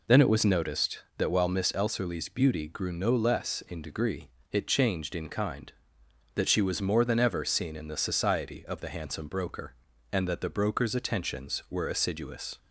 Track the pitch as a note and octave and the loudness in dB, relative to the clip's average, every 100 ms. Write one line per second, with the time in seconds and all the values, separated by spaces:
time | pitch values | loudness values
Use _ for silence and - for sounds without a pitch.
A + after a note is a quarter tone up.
0 | - C3 B2 A2 G#2 F2+ D2 D2 - - | 8 8 8 6 6 4 2 -2 -4 -6
1 | - - E2 F2+ F2+ F#2 F2+ - G#2+ - | -16 -2 2 2 2 2 0 -2 -2 -2
2 | F2+ E2+ - - C3 F#2 D#2 - F#2 F2 | -4 -4 -6 2 2 2 -6 -4 -4 0
3 | G2+ B2+ A2+ A#2 - - - E2+ D#2+ - | 0 2 2 0 -2 -8 -8 -8 -6 -2
4 | A#2 D2+ - _ _ G#2 - - B2+ E2+ | 0 -2 -10 _ _ -2 0 2 2 0
5 | D#2 F2 D#2 - G2 C#2 - - _ _ | -4 -6 -6 -4 -4 -4 -12 -20 _ _
6 | - _ _ - F#2+ - F#2+ F2+ G2 A2 | -20 _ _ -2 2 2 2 0 2 2
7 | A#2+ A#2 A#2+ E2 C#2+ - E2+ D#2 D#2 D2+ | 4 4 2 2 -2 -2 -4 -6 -6 -4
8 | - - G#2+ F2+ D2+ - - F2+ D2+ E2+ | -2 0 2 0 -2 -10 -8 -6 -6 -6
9 | D#2 - D#2 F#2+ F2+ - E2 - _ _ | -6 -6 -4 -4 -4 -6 -10 -16 _ _
10 | _ G2 F2+ E2+ F2 G2+ G#2 - A#2 B2 | _ -2 0 -2 -2 0 0 2 0 0
11 | - G#2 E2+ C#2+ C2+ - - F2+ D#2 - | -2 -4 -4 -8 -8 -8 -6 -4 -2 -2
12 | - D#2 - C#2 - - _ | -2 -4 -8 -10 -12 -12 _